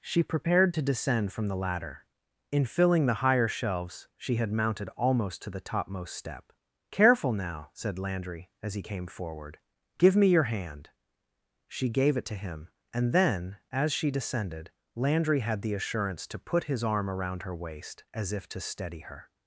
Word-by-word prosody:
She 170 - +2
prepared 175 +4 +4
to 155 - -1
descend 120 -6 0
from 110 -2 -3
the 95 -1 -3
ladder. 90 -2 -5 0.5
In 145 -1 +3
filling 170 +4 +4
the 115 -2 +1
higher 130 -4 +4
shelves 90 -8 -4
she 120 - -2
had 115 -3 -1
mounted 110 -2 -1
almost 120 -7 0
to - - -8
the 95 0 -7
topmost 90 -2 -5
step. - - -10 0.4
"Careful 210 - +7
now," 85 -6 -5
said 100 -4 -5
Landry, 90 -2 -6
as 105 -1 -5
he 100 - -4
came 95 -3 -7
forward. 80 -4 -10 0.4
"Give 185 +2 +8
me 200 -1 +7
your 160 -9 +5
hand." 85 -10 -6 0.8
She 130 - -2
gave 135 +4 +3
it 130 - -2
to 105 -1 -5
him, 85 -4 -9 0.2
and 120 0 +1
then, 100 - +2
as 140 +3 +1
she 150 -1 +1
descended, 110 -11 -4 0.3
Landry 150 +3 +2
had 110 -3 -2
the 105 -2 -1
assurance 100 -3 -3
to - - -9
put 170 0 -1
his 135 -5 -2
arm 105 -3 0
around 95 -1 -4
her 90 -3 -7
waist 80 -3 -10
as 105 -3 -3
if 100 -5 -5
to - - -7
steady 85 -2 -6
her. - - -14
110 Hz, 180 wpm, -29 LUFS, 90-135 Hz, 0.8 s, Give